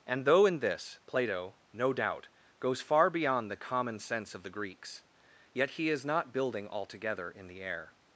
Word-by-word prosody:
And 125 +1 -2
though 190 +8 +10
in 180 -6 +3
this, - - -3
Plato, 100 -7 -1 0.2
no 125 +5 +1
doubt, - - -2 0.3
goes 130 0 -1
far 155 +4 +6
beyond 130 - +1
the 100 - -6
common 125 -4 -2
sense 110 0 -5
of 90 - -13
the - - -9
Greeks, 100 -1 -9 0.5
yet 135 +1 +1
he 160 +3 -1
is 150 -3 -1
not 155 +3 0
building 130 -6 -2
altogether 105 -1 -5
in 95 -2 -17
the 90 +1 -15
air. 95 0 -7
125 Hz, 185 wpm, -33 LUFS, 105-140 Hz, 0.5 s, though